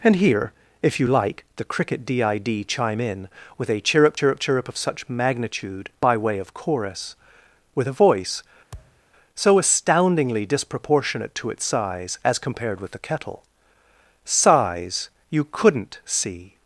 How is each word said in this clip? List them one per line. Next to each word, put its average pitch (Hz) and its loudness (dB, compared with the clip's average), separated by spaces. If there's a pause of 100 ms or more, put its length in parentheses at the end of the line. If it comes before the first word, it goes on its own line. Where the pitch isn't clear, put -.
And 220 6
here, 147 2 (300)
if - 0
you 131 2
like, 120 0 (140)
the - -6
Cricket - -4
DID 107 -2
chime 113 -2
in! 95 -6 (300)
with 123 -6
a 107 0
Chirrup, 151 4
Chirrup, 135 0
Chirrup 131 -2
of - -12
such - -6
magnitude, 120 -4 (120)
by 120 4
way 107 -2
of 95 -8
chorus; 110 -6 (600)
with 127 0
a 135 -6
voice, 127 4 (920)
so 196 6
astoundingly 160 2
disproportionate 131 -2
to 120 -6
its - -8
size, 92 -4
as 127 0
compared 113 -6
with 92 -10
the - -14
Kettle; - -10 (800)
(size! 92 0 (200)
you 151 0
couldn't 147 0
See 92 -6 (120)